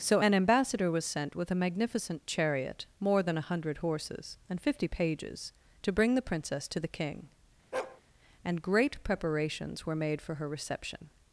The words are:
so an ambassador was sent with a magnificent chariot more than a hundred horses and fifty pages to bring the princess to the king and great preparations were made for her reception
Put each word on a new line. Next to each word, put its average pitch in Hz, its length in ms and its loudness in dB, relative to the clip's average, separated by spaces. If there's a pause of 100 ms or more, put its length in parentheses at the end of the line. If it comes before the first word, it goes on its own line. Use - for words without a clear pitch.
so 208 180 4
an 208 140 6
ambassador 196 600 4
was 165 120 0
sent 147 300 -4
with 175 160 -4
a 180 80 2
magnificent 180 640 -2
chariot 143 600 0 (160)
more 202 200 4
than 170 160 0
a 151 120 -4
hundred 160 300 -2
horses - 580 -4 (120)
and 180 120 -4
fifty 285 260 0
pages - 640 -2 (320)
to 208 80 2
bring 220 240 4
the 254 60 4
princess 151 480 -4
to - 100 -4
the 160 80 -2
king - 400 -6 (1160)
and 175 200 0
great 220 400 2
preparations 156 840 -2
were 160 100 -2
made 151 280 -2
for 156 140 -8
her 147 120 -6
reception - 640 -8 (220)